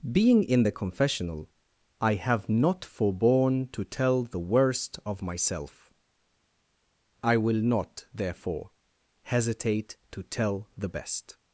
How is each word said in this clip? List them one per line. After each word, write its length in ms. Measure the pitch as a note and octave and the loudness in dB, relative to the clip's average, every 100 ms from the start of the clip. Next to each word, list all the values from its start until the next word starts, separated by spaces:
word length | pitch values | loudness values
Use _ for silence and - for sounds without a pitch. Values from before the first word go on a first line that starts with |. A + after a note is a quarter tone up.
| B2+ | -6
Being 340 | C#3 A#3 A#3 | 0 4 4
in 200 | F#3+ B2 | 4 2
the 100 | G#2+ | 2
confessional, 760 | - F#2+ - C#3+ - F2 D#2 D#2 _ _ _ _ _ | 0 -6 -2 -2 -2 -6 -6 -12 _ _ _ _ _
I 140 | A2 | 0
have 340 | G2+ B2 A#2 G#2+ | 0 0 0 2
not 380 | A2 D3+ F#3 - | 2 2 0 -10
forborne 800 | - G#2 F#2+ A2+ C3 C3 C3 B2+ | 0 0 4 4 4 4 0 -2
to 100 | - | -8
tell 400 | - - C3 B2+ | -8 -2 0 0
the 160 | A#2+ F2+ | -2 -6
worst 600 | F2 A#2+ C3 B2+ - - G#2 | 0 2 2 0 -8 -10 -8
of 160 | G2 | -6
myself; 680 | F#2 F2 - E2+ D2 _ _ _ _ _ _ _ _ _ _ _ _ _ _ _ | -6 -4 -4 -4 -8 _ _ _ _ _ _ _ _ _ _ _ _ _ _ _
I 140 | A#2 A#2 | 2 4
will 260 | A2 A2 | 4 2
not, 440 | A#2 A2+ F#2 - - | 4 2 0 -10 -14
therefore, 580 | A2 F#2+ - F#2 D#2 - _ _ _ _ _ | -4 -4 -4 -6 -6 -8 _ _ _ _ _
hesitate 760 | - B2 A2+ A2 A2+ G#2+ G#2+ - _ | -2 -2 0 -2 -2 -2 -4 -18 _
to 120 | - | -14
tell 440 | - - G#2+ G2 G#2+ - | -10 -2 -2 -2 -8 -8
the 100 | G2 | -6
best. 480 | D2 - - - - _ | -6 -8 -12 -12 -20 _